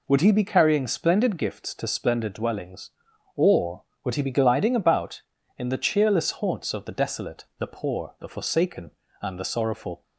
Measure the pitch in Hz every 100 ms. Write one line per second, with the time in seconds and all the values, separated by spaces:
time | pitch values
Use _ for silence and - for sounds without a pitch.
0 | - 139 185 208 202 190 156 151 127 -
1 | 165 190 240 175 101 - - - 113 -
2 | 123 120 110 98 117 104 90 92 - _
3 | _ _ _ - 170 175 87 90 _ _
4 | 123 135 135 127 131 131 208 247 170 123
5 | 85 - _ _ _ - 123 127 - 202
6 | 214 190 - - 202 110 - 104 104 98
7 | 135 - 92 78 - _ - - 147 104
8 | 82 _ - - - 160 180 - 85 _
9 | _ _ 98 92 87 120 113 107 95 85
10 | _